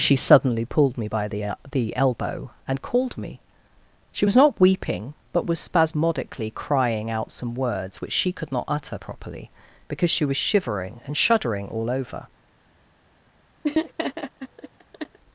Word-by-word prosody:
She 140 Hz, -, +5 dB
suddenly 125 Hz, -3 st, +9 dB
pulled 135 Hz, 0 st, +1 dB
me 110 Hz, -3 st, -5 dB
by 105 Hz, -1 st, -3 dB
the 105 Hz, 0 st, -6 dB
the 125 Hz, -6 st, -3 dB
elbow 130 Hz, -2 st, -2 dB, 0.2 s
and 135 Hz, 0 st, -3 dB
called 250 Hz, +1 st, -2 dB
me. -, -, -11 dB, 0.7 s
She -, -, 0 dB
was 205 Hz, +3 st, +3 dB
not 275 Hz, -3 st, +6 dB
weeping, 185 Hz, -, +1 dB, 0.2 s
but 175 Hz, -, -1 dB
was 170 Hz, 0 st, +1 dB
spasmodically 160 Hz, -9 st, +1 dB
crying 115 Hz, -6 st, -2 dB
out 110 Hz, -1 st, -4 dB
some 120 Hz, -1 st, -2 dB
words 100 Hz, -8 st, -4 dB
which -, -, -9 dB
she 180 Hz, -, +1 dB
could 165 Hz, -5 st, -10 dB
not 125 Hz, -, -3 dB
utter 150 Hz, -1 st, -5 dB
properly, -, -, -14 dB, 0.4 s
because 175 Hz, -2 st, -1 dB
she 150 Hz, -, +1 dB
was 135 Hz, -1 st, -2 dB
shivering 120 Hz, -, -1 dB
and 145 Hz, +2 st, -8 dB
shuddering 120 Hz, -, +1 dB
all 115 Hz, +1 st, -5 dB
over. 130 Hz, 0 st, -6 dB
130 Hz, 140 wpm, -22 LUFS, 115-160 Hz, 0.7 s, suddenly